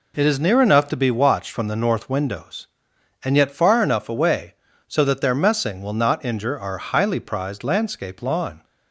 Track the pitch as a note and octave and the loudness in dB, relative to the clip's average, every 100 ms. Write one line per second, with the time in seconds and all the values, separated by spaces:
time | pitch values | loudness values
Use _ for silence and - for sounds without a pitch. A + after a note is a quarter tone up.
0 | _ - D3 C#3 E3 B3 B3 C#3+ C#3+ C3+ | _ 0 0 2 2 4 6 4 4 0
1 | C3 A#2 C#3 F#2+ - - G#2+ G#2+ A#2 A2+ | 0 4 2 2 -4 -6 -2 0 0 0
2 | - C3+ C#3+ F#2+ - - - _ _ _ | -2 -2 -2 -6 -10 -18 -20 _ _ _
3 | _ _ C3 C#3 C#3 - F3 A#3 F3 A2 | _ _ 2 2 2 2 2 4 2 0
4 | - A#2 E3 B2 - _ _ _ _ - | -2 -2 0 0 -6 _ _ _ _ 0
5 | C#3 C3+ C3+ B2+ F#3 A3 - F#2+ G2+ G#2+ | 0 2 0 2 0 0 -6 -6 -4 0
6 | A#2 D#3 B2+ A2 A2 C#3+ G2 F#2+ - C3+ | 0 0 -4 -4 -4 -6 -8 -8 -2 0
7 | G#3 C#3+ - G2+ F#2+ G2+ B2 F#3 A3+ - | 0 -2 -4 -6 -6 -6 -4 -2 -4 -8
8 | F#2 F#2 A#2+ E3 C3+ D#2+ _ _ _ | -10 -8 -4 -4 -4 -10 _ _ _